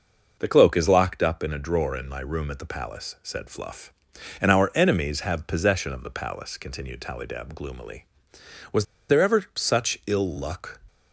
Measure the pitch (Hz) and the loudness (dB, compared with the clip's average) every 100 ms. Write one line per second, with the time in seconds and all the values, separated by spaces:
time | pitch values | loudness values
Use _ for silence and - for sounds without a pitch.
0 | _ _ _ _ - 151 98 90 82 92 | _ _ _ _ 6 8 8 6 6 6
1 | 92 - 82 80 78 73 73 85 69 67 | 4 0 -2 -2 -6 -6 -2 0 0 -4
2 | 65 67 67 80 73 71 - 73 57 - | -8 -10 -6 -4 -4 -8 -10 -10 -10 -10
3 | - - - - - - 50 - - _ | -14 -14 -10 -10 -10 -12 -12 -12 -20 _
4 | _ - - - 95 95 98 - 185 101 | _ -20 -18 -2 4 4 4 4 4 2
5 | 73 - 98 85 85 82 101 98 - 65 | 0 -4 -4 -6 -4 2 2 2 -4 -8
6 | - - 57 50 - - 65 - 67 58 | -10 -10 -8 -10 -12 -12 -12 -12 -12 -10
7 | - 60 58 60 62 - 73 62 55 53 | -12 -10 -10 -10 -12 -10 -10 -10 -14 -16
8 | _ _ _ - - - - - 101 _ | _ _ _ -20 -20 -20 -2 -2 -2 _
9 | - 143 196 220 - - - 120 117 - | 4 4 6 2 0 -6 0 0 0 -6
10 | - 101 95 71 76 - - - - _ | -2 0 0 -2 -6 -8 -12 -18 -20 _
11 | _ | _